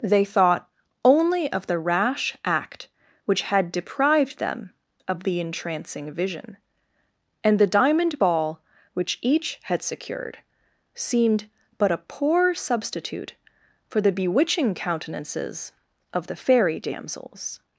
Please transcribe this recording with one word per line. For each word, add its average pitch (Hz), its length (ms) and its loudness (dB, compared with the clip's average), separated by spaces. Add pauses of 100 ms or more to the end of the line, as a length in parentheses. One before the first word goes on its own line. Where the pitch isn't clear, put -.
They 202 240 4
thought 180 420 2 (380)
only 330 460 4
of - 160 -4
the 175 100 0
rash 175 680 -2
act - 440 -4 (380)
which 185 180 0
had 190 280 0
deprived 277 680 0
them - 320 -6 (360)
of 180 160 -6
the 180 160 -2
entrancing 160 720 -8
vision, 180 460 -6 (840)
and 214 160 4
the 208 80 8
diamond 302 520 2
ball 160 440 2 (320)
which - 280 -2
each 302 420 -2
had 175 180 -2
secured - 560 -8 (560)
seemed 226 540 2 (300)
but 196 140 4
a 165 60 0
poor 349 560 0
substitute - 800 -6 (540)
for 214 140 0
the 196 100 4
bewitching 196 600 2
countenances 160 1000 -6 (420)
of 175 140 -2
the 175 80 -8
fairy 196 440 2
damsels. - 800 -10 (200)